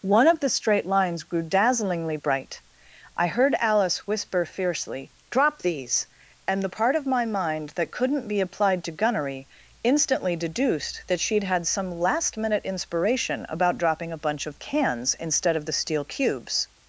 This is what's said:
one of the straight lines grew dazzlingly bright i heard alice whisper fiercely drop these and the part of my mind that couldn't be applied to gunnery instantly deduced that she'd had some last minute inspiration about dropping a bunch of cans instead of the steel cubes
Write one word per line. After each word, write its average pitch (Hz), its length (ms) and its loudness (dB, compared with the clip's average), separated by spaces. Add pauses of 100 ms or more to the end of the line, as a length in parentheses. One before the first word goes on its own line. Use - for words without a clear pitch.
one 214 240 6
of 330 120 6
the 277 100 0
straight 208 380 2
lines 185 340 2
grew 170 220 -2
dazzlingly 185 720 2
bright 135 420 -2 (560)
i 175 120 2
heard 254 320 2
alice 208 480 2
whisper 196 380 0
fiercely 156 680 -4 (180)
drop 294 320 2
these 151 460 -2 (400)
and 196 160 0
the 185 100 -4
part 247 220 2
of 294 100 0
my 254 200 2
mind 160 500 -2
that 165 160 -2
couldn't 262 360 -2
be 208 140 0
applied 185 440 0
to 170 60 -4
gunnery 156 560 -2 (360)
instantly 240 520 2
deduced 165 720 -2
that 180 140 0
she'd 208 240 0
had 185 240 0
some 190 240 -2
last 180 440 0
minute 220 300 -2
inspiration 180 840 -2
about 180 300 0
dropping 165 340 -2
a 160 120 -8
bunch 151 240 -2
of 147 120 -12
cans 139 580 -2
instead 160 420 0
of 151 80 -4
the 156 120 -4
steel 147 280 -2
cubes - 640 -2 (200)